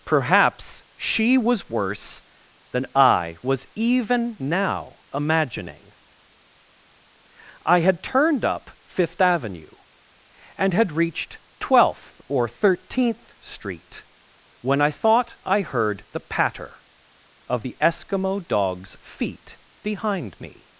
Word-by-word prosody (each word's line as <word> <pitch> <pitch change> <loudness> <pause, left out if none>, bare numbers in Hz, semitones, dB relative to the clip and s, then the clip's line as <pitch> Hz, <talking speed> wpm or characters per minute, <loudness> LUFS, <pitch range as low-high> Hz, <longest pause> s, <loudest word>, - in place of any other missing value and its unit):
Perhaps - - +3
she 235 +4 +3
was 240 -3 +1
worse 100 -3 -3 0.5
than 125 +1 -1
I 85 -11 +5
was 135 +1 -1
even 240 0 +1
now 180 +8 -2 0.2
imagining! 150 -2 -2 1.7
I 175 0 +5
had 175 -1 +2
turned 285 +1 +2
up - - -3
Fifth 180 0 -2
Avenue, 120 - +1 0.9
and 195 0 +1
had 195 -1 +2
reached 165 +1 -2 0.2
Twelfth - - +3
or 125 -3 +1
Thirteenth 215 - 0
Street 95 -5 -10 0.6
when 140 +3 +2
I 145 - +5
thought 225 +9 +2
I 200 +2 +2
heard 110 - -2
the - - -5
patter - - -3 0.6
of 125 0 -2
the 130 - -8
Eskimo 190 +2 0
dog's 95 -2 -2
feet - - -8 0.2
behind 205 - -3
me. - - -16
170 Hz, 105 wpm, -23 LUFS, -, 1.7 s, I